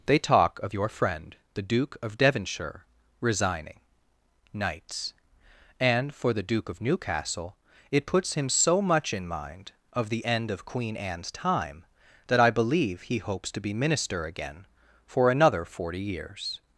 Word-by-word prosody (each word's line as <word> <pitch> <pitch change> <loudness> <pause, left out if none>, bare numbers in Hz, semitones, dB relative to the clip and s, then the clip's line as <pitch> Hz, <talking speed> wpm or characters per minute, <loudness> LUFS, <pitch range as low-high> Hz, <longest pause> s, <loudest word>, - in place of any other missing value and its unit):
They - - +7
talk - - +5
of 100 +2 -5
your 105 +1 -1
friend 90 -9 -3 0.2
the 105 - -4
Duke 120 +8 -1
of 110 -2 -7
Devonshire 120 -8 +1 0.3
resigning; 95 -9 -1 0.7
knights - - -5 0.7
and, 130 +3 +3
for 125 -3 0
the 105 -3 -3
Duke 110 +1 -2
of - - -9
Newcastle, - - -2 0.3
it 140 0 +3
puts 185 0 +1
him 140 -5 -2
so 170 +9 +6
much 160 - +2
in 90 -5 -5
mind 85 +3 -10 0.2
of 120 -3 -2
the 115 -1 -3
end 115 -2 0
of 95 - -7
Queen 115 -4 -5
Anne's 90 -5 -6
time, - - -2 0.4
that 125 -1 +4
I 120 0 +9
believe 115 - +1
he 120 -2 -2
hopes 95 -1 -6
to - - -6
be 105 -1 -4
Minister 145 +7 0
again - - -9 0.4
for 125 -1 +4
another 135 - +5
forty 85 +1 -7
years. 100 -4 -6
115 Hz, 155 wpm, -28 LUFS, 95-130 Hz, 0.7 s, I